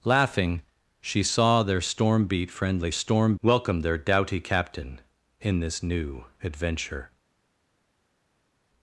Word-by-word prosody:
Laughing 105 - +2 0.4
she 105 - -1
saw 115 +3 +4
their 100 -4 0
storm 110 +4 +2
beat 90 -2 -2
friendly 95 -2 -2
storm 110 +6 +2
Welcome 120 -7 +3
their 80 +1 -1
doughty 95 +1 0
captain 90 -8 -4 0.4
in 95 -4 -1
this 80 -1 -4
new 75 -7 -5 0.2
Adventure. 80 +1 -6
95 Hz, 110 wpm, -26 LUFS, 85-110 Hz, 0.4 s, saw